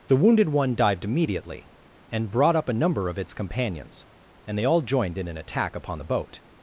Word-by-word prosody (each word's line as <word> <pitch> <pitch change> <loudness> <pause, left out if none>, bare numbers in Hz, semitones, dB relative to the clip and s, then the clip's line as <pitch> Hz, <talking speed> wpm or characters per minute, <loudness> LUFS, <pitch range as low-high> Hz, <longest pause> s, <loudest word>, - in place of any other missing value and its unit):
The 135 - +6
wounded 215 - +6
one 140 -4 +2
dived 100 -5 +2
immediately, 155 +10 -3 0.4
and 110 -2 -3
brought 140 +9 +4
up 155 -1 0
a 125 - 0
number 140 - +1
of 90 +2 -5
its 95 - -4
companions; 95 - -5 0.4
and 105 0 -4
they 105 - 0
all 165 +5 +4
joined 115 - -1
in 90 - -5
an 85 -2 -8
attack 80 - -3
upon - - -8
the - - -11
boat. - - -4
120 Hz, 210 wpm, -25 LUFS, 95-145 Hz, 0.4 s, The